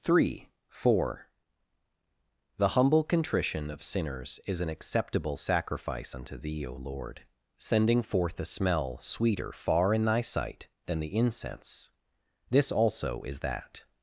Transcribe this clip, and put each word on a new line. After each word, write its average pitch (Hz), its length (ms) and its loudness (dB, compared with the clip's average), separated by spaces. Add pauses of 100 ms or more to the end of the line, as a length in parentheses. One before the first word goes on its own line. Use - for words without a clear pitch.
Three, 101 460 2 (180)
four, 85 600 0 (1300)
The 98 120 4
humble 139 340 4
contrition 87 680 0
of 73 140 -6
sinners 67 640 -2
is 90 120 -2
an 85 80 0
acceptable 78 720 -2
sacrifice 71 800 -2
unto 65 240 -8
Thee, 76 280 -6
O 62 80 -8
Lord, 65 500 -8 (340)
sending 113 460 2
forth 87 360 0
a 80 60 -4
smell 78 560 0
sweeter 104 500 0
far 87 420 2
in 110 120 2
Thy 110 160 2
sight - 480 -4 (180)
than 80 140 0
the 78 120 -4
incense. - 760 0 (580)
This 139 220 4
also 67 520 0
is 67 180 -6
that. 60 420 -6 (200)